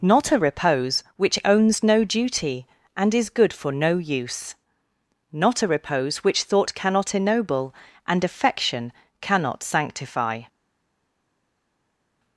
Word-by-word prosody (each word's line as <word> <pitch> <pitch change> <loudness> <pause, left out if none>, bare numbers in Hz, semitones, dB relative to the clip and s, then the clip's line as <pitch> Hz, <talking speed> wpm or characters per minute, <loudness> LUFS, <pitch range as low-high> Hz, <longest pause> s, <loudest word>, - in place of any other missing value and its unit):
Not 245 +12 +4
a 295 - +5
repose 140 - +1
which 195 +1 +2
owns 215 +2 +4
no 220 +1 +5
duty, 175 - -2 0.3
and 200 +3 +1
is 235 -3 +1
good 220 -6 +3
for 145 - -6
no 160 +5 +1
use; 135 -8 -6 0.8
not 225 +9 +1
a 220 - +2
repose 145 -4 -2
which 195 - +2
Thought 200 -1 +1
cannot 195 +1 -1
ennoble, 195 - -1 0.3
and 175 +1 0
Affection 150 - -1 0.3
cannot 195 -5 -1
sanctify. 125 -7 -3
180 Hz, 115 wpm, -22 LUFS, 140-215 Hz, 0.8 s, a